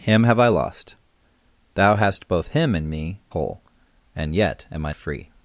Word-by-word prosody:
Him 110 +1 +5
have 120 0 +5
I 120 - +8
lost; 115 - -1 0.8
thou 100 +3 +6
hast 100 -2 +1
both 85 -3 -1
him 150 -5 +2
and 75 -4 -3
me: 80 +5 -7
Whole, - - -6 0.5
and 75 +2 -5
yet 105 -4 0
am 80 -2 -7
I 75 - -4
free. - - -10
100 Hz, 175 wpm, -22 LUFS, 80-110 Hz, 0.8 s, I